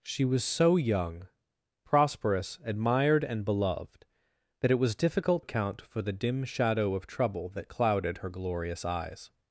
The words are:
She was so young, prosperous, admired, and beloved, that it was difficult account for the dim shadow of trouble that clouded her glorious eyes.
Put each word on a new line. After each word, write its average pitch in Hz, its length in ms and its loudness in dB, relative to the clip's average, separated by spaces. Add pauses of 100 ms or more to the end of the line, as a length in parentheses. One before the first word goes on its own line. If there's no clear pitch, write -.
She - 240 -2
was 127 180 2
so 170 340 4
young, 92 500 0 (580)
prosperous, 110 760 2
admired, 123 600 2
and 113 220 -4
beloved, 101 600 -2 (560)
that 123 100 2
it 127 80 4
was 120 160 0
difficult - 480 0
account - 420 -4
for - 200 -8
the 101 100 -2
dim 123 320 -2
shadow 110 500 0
of 95 120 -4
trouble 95 440 -2
that 98 180 -8
clouded 101 500 0
her 92 120 -8
glorious 87 560 -4
eyes. 85 460 -6 (180)